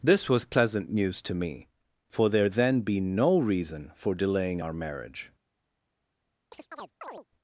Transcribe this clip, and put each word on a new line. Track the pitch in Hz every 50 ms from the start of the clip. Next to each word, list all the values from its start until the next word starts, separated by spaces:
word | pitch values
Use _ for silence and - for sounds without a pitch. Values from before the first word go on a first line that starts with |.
| -
This | 143 196 196 -
was | - 127 120 -
pleasant | _ - 131 120 110 104 104 87 -
news | 101 107 98 92 92 -
to | - - 90
me, | 87 87 82 69 62 - _ _ _ _ _ _ _ _ _
for | - - 113
there | 107 104 107 101 101
then | 92 117 123 127 131 127
be | 104 107 101 98
no | 95 92 95 101 127 165 190
reason | 180 131 107 98 90 87 76 - 76 71 - -
for | _ - 107 95
delaying | 90 98 98 98 98 92 92 90
our | 87 82 80
marriage. | 80 82 82 78 73 67 60 65 65 - - - _ _ _ _ _ _ _ _ _ _ _ _ _ _ _ _ _ _ _ _ _ _ _ _ - - 302 _ 330 294 220 147 _ _ - - - 320 - _ _ _